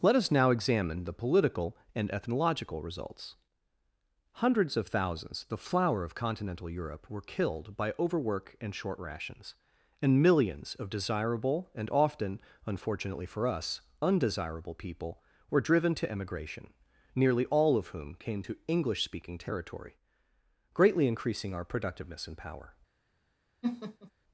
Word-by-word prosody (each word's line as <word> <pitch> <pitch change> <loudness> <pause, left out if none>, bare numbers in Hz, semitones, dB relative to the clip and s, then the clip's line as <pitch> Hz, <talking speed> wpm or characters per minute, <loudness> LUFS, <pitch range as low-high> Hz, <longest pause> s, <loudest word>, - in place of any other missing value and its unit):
"Let 240 - +8
us 235 -12 +4
now 130 -3 +7
examine 100 -8 +2
the - - -6
political 120 - +2 0.2
and 105 -4 -2
ethnological 120 - 0
results. 85 +2 -10 1.0
Hundreds 220 - +3
of 115 -3 0
thousands, 90 -4 -2
the - - -6
flower 175 - +2
of 85 - -9
Continental 105 -7 -4
Europe 80 -3 -8
were 105 -1 -8
killed 90 +3 -3
by 105 0 -1
overwork 145 - -1
and 105 -3 -6
short - - -5
rations, - - -9 0.5
and 135 -1 +6
millions 145 - +5
of - - -8
desirable 115 - -1
and 110 -2 -4
often 140 -9 +2 0.2
unfortunately 95 -3 -4
for 110 +5 -3
us 125 - -1 0.2
undesirable 85 - +1
people 85 -1 -9 0.3
were - - +5
driven 170 +1 +5
to - - -2
emigration, 95 -7 -7 0.4
nearly 130 -1 +4
all 150 -1 +5
of 100 - -3
whom 75 -3 -10
came 105 +2 -5
to 95 - -7
English 165 -5 +2
speaking 85 0 -7
territory, - - -8 0.8
greatly 175 - +7
increasing 115 -4 -3
our 85 0 -5
productiveness - - -5
and - - -12
power. - - -13
110 Hz, 135 wpm, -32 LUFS, 90-145 Hz, 1.0 s, Let